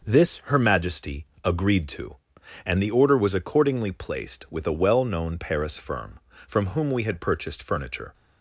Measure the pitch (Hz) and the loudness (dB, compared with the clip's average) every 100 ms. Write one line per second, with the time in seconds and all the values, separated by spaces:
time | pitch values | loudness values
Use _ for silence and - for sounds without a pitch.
0 | - 127 170 - - 139 117 95 87 - | 6 6 6 2 0 2 4 4 2 -2
1 | - 71 - - 92 87 98 98 73 - | -4 -10 -12 -4 -2 0 2 2 0 -8
2 | - - _ _ - - - 90 104 120 | -10 -14 _ _ -20 -12 -2 0 2 4
3 | 139 135 101 92 - 147 143 127 107 - | 4 4 2 0 0 2 2 0 -4 -6
4 | - 67 - - - 80 80 80 95 120 | -8 -8 -6 -8 -8 -6 -4 2 4 4
5 | 127 85 82 85 - 76 76 - - 67 | 2 -2 -4 -6 -4 -4 -2 -6 -6 -10
6 | 52 - _ - - 110 98 147 147 127 | -10 -18 _ -20 -2 -2 0 -2 -2 -2
7 | 110 87 - 85 - - - 82 65 - | -2 -4 -4 -4 -4 -8 -4 -6 -4 -10
8 | - _ _ _ | -12 _ _ _